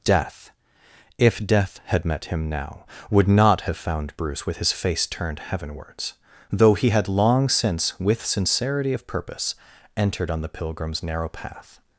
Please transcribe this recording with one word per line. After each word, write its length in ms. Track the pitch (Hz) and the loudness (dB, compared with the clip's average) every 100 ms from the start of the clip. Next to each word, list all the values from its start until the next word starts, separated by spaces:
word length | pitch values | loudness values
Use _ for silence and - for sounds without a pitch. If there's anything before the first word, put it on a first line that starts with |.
Death, 480 | - 92 - - - _ _ _ _ - _ - | 4 2 0 -12 -20 _ _ _ _ -20 _ 2
if 280 | 120 - | 2 2
death 340 | 98 107 98 - | 2 2 2 -6
had 200 | - 90 | -2 0
met 200 | 82 76 | 0 -4
him 240 | - 85 78 | -4 -4 -2
now, 360 | 76 69 - - - - | -4 -8 -14 -20 -20 0
would 180 | 101 98 | 2 6
not 340 | 101 107 92 | 6 6 4
have 160 | - 82 | 0 -6
found 380 | - 78 73 - | -4 -4 -6 -6
Bruce 280 | 78 71 | -6 -6
with 120 | - 85 | -8 -4
his 140 | - | -4
face 340 | - 92 82 | -2 -2 -2
turned 340 | - - 85 76 | -4 -4 -6 -6
heavenwards, 760 | - 92 73 76 - - - - _ - _ | -8 -8 -6 -12 -14 -12 -12 -12 _ -20 _
though 220 | 92 110 | 6 6
he 160 | 104 123 | 8 4
had 180 | 107 101 | 2 2
long 400 | 98 110 127 135 | 2 4 4 2
since, 500 | - 113 85 - - | 2 0 0 -4 -2
with 260 | 95 - | -2 0
sincerity 680 | - - 92 - 127 143 135 | -2 -2 -2 -2 -2 -2 -2
of 140 | 123 - | -4 -4
purpose, 500 | 92 - - - - - - _ - | -6 -6 -8 -8 -10 -18 -20 _ -2
entered 320 | 101 - 82 | 0 0 -4
on 120 | 80 | -2
the 60 | 80 | -4
pilgrim's 560 | - 80 80 80 80 | -6 -6 -4 -6 -6
narrow 240 | 82 80 82 | -4 -4 -6
path. 520 | - - - - - _ | -8 -14 -14 -20 -20 _